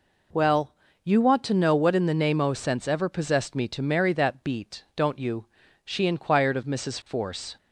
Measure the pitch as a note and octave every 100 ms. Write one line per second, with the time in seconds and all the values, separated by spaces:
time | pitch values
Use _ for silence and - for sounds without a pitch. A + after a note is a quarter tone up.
0 | _ _ _ D#3+ D#3 D3+ D3 _ _ _
1 | F3 G#3 A#3+ C4+ - F#3+ E3 D3+ D#3+ F#3
2 | E3+ D#3 D3+ D3+ C#3+ C3+ - B2 - D#3
3 | F3+ - D#3 C#3+ - C3+ A#2+ - C#3 D#3
4 | F#3 D#3+ C3+ - D3 A#2+ G2+ - _ -
5 | D3+ C#3 B2+ A2+ - _ _ _ - -
6 | F#3 E3+ - D3 C3+ C3 C3 C3+ - B2+
7 | - B2+ G2 F2+ - - _